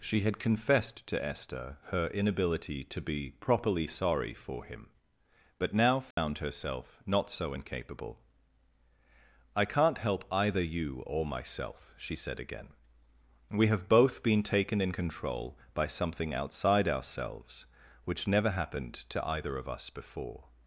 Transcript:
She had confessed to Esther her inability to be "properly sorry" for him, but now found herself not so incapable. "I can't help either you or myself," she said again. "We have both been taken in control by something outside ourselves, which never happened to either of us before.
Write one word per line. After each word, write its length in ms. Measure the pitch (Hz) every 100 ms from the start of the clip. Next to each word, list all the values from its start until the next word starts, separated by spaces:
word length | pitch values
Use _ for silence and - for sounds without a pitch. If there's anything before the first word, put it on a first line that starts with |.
She 180 | - 107
had 180 | 104 104
confessed 640 | 117 110 - 135 - - -
to 180 | -
Esther 520 | 71 69 - 65 64 69 -
her 160 | 92 82
inability 760 | 101 101 98 90 80 - 71
to 140 | 67 -
be 320 | 78 73 67 -
"properly 460 | - 117 113 87
sorry" 480 | 78 - 92 76 57
for 300 | 57 - 64
him, 260 | - 57 55 _ _ _ _ _ _ _
but 160 | 87
now 240 | 104 120 131
found 400 | - - 78 73
herself 640 | 73 - 76 65 - -
not 240 | - 98 -
so 240 | - 78
incapable. 720 | 69 - 62 - 71 57 57 _ _ _ _ _ _ _ _ _ - - _ _ 104
"I 80 |
can't 320 | 104 143 160 127
help 260 | 113 95 -
either 320 | 92 104 92
you 400 | 87 85 76 65
or 200 | - 76
myself," 680 | 78 62 - - 62 - - -
she 180 | -
said 240 | - - 62
again. 300 | 64 - - - - - _ _ _ _ _
"We 160 | 104 110
have 220 | 107 92
both 340 | 117 131 -
been 180 | 117 107
taken 380 | 104 101 98 104
in 140 | 92
control 680 | 90 87 - 73 60 60 - -
by 140 | - 78
something 440 | - 85 - 80
outside 560 | 65 71 - 95 101 90
ourselves, 760 | 67 - - 57 55 - - - - - -
which 220 | - 87 -
never 240 | 101 107
happened 420 | 92 78 73 60 - -
to 180 | - -
either 300 | 80 76 67
of 100 | 65
us 220 | 57 -
before. 600 | 69 - - 62 57 - _